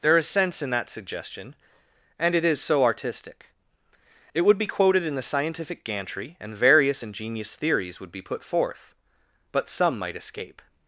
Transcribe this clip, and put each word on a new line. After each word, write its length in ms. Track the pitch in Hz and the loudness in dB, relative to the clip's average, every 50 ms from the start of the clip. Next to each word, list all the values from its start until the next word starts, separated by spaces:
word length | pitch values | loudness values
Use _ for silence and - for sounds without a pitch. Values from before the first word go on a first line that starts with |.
"There 160 | - 151 165 | 4 6 4
is 100 | 165 151 | 4 4
sense 360 | - - 196 190 180 165 - 151 | 2 0 0 0 0 -2 -6 -4
in 80 | 131 | -2
that 180 | 123 120 110 - | -2 -2 -2 -4
suggestion. 640 | - 113 101 - 92 87 - - - 101 95 123 143 _ _ _ _ _ _ _ _ _ _ _ _ | -10 -12 -10 -8 -8 -8 -8 -10 -14 -14 -14 -16 -18 _ _ _ _ _ _ _ _ _ _ _ _
And 180 | - 165 175 170 | -2 0 2 2
it 100 | 170 156 | 4 2
is 160 | 170 156 - | 2 2 2
so 220 | - - 156 143 131 | 2 2 4 4 6
artistic. 640 | 120 110 - - 123 110 - - - - _ - _ _ _ _ _ _ _ _ _ _ _ _ _ _ _ _ _ _ | 4 2 0 -4 -6 -6 -8 -14 -16 -18 _ -20 _ _ _ _ _ _ _ _ _ _ _ _ _ _ _ _ _ _
It 80 | 160 | 2
would 160 | 175 202 208 | 4 4 4
be 100 | 190 214 | 4 0
quoted 360 | 202 - - 196 190 185 185 170 | -4 2 4 4 4 4 4 0
in 120 | 160 143 | 0 -4
the 80 | 135 123 | -4 -4
scientific 600 | - - 139 147 160 160 - 165 - - _ _ | -2 -2 -2 -2 -2 -4 -6 -8 -10 -10 _ _
gantry 540 | - 104 101 98 - - 98 104 147 175 _ | -6 -6 -6 -6 -8 -8 -10 -10 -10 -12 _
and 160 | - 107 110 | -12 -12 -2
various 480 | 101 120 131 147 156 139 139 135 - | 4 6 6 8 8 6 4 0 -2
ingenious 540 | 123 107 101 - 110 113 113 110 107 - - | -6 -8 -8 -8 -8 -6 -6 -6 -6 -6 -6
theories 440 | - 156 160 156 110 92 90 - - | -4 0 0 0 0 -2 -4 -8 -12
would 120 | 98 87 | -14 -12
be 100 | - 95 | -12 -14
put 220 | - - 131 - | -8 -8 -8 -8
forth. 520 | - - - 170 131 85 - - - _ _ _ _ _ _ _ _ _ _ _ _ _ | -6 -2 0 0 0 0 -4 -12 -20 _ _ _ _ _ _ _ _ _ _ _ _ _
But 160 | - 139 - - | -4 -4 -4 -2
some 300 | - - 180 170 131 107 | -2 0 0 0 0 -2
might 180 | 92 87 85 | -6 -6 -6
escape." 440 | 90 - - - - 92 90 - - _ _ _ _ _ | -8 -10 -10 -8 -10 -12 -12 -14 -20 _ _ _ _ _